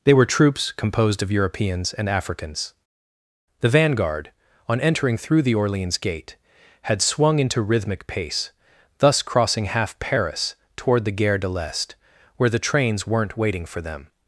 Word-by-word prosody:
They 140 - +8
were 130 -2 +8
troops 145 0 +3
composed 105 -1 0
of 100 -1 -3
Europeans 95 -2 -1
and 105 -2 -4
Africans. 85 -5 -4 0.9
The 120 - +4
vanguard, 115 - +2 0.4
on 115 +2 0
entering 145 -6 +2
through 160 +6 +2
the 120 -4 +2
Orleans 100 -4 -1
gate, 80 - -7 0.5
had 100 -3 0
swung 155 +3 +4
into 125 -4 +1
rhythmic 105 -3 -2
pace, - - -4 0.5
thus 140 -1 +5
crossing 115 -3 +1
half 110 0 -2
Paris - - -1 0.2
toward 120 -3 +1
the 110 - -1
Gare 100 0 +1
de 95 0 -4
l'Est 90 -4 -4 0.4
where 125 -1 +4
the 115 0 0
trains 115 -10 0
weren't 110 -1 -1
waiting 100 -7 -2
for 85 - -9
them. 75 -3 -11
110 Hz, 155 wpm, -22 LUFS, 95-125 Hz, 0.9 s, They